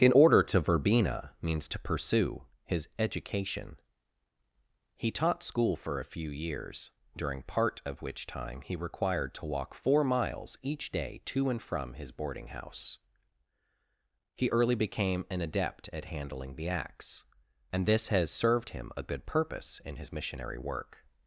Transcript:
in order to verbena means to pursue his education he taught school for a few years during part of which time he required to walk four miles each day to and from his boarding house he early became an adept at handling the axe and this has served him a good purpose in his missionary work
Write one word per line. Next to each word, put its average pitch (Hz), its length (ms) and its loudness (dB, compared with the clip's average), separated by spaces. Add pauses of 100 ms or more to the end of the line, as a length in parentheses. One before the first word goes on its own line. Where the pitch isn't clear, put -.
in 127 120 8
order 131 340 10
to - 160 4
verbena 80 720 4 (100)
means 80 240 0
to - 120 -4
pursue 80 680 0 (180)
his 85 240 -2 (120)
education 101 760 -4 (1160)
he - 160 -2
taught - 320 0
school 110 340 0
for 71 240 -4
a - 100 -10
few 80 200 -6
years 69 640 -6 (240)
during 67 260 -4
part - 420 -2
of 71 160 -6
which - 280 -6
time 64 320 -8
he 85 160 -6
required 82 580 -2
to - 120 -8
walk 69 280 -4
four 147 300 2
miles 110 580 -2
each 143 300 -6
day 76 320 -4
to 135 260 0
and 120 100 -2
from 65 340 -6
his 69 180 -10
boarding 65 360 -6
house - 500 -8 (1400)
he 127 140 2
early 120 260 4
became 98 540 0
an 90 100 -2
adept 85 520 -2
at 78 200 -8
handling 69 440 -6
the 80 120 -6
axe - 560 -6 (480)
and 92 120 0
this 110 240 4
has 90 240 2
served 117 380 2
him 58 260 -8
a - 80 -6
good 69 220 -6
purpose - 580 -2
in 71 120 -6
his 67 160 -8
missionary 62 460 -6
work 64 500 -8 (200)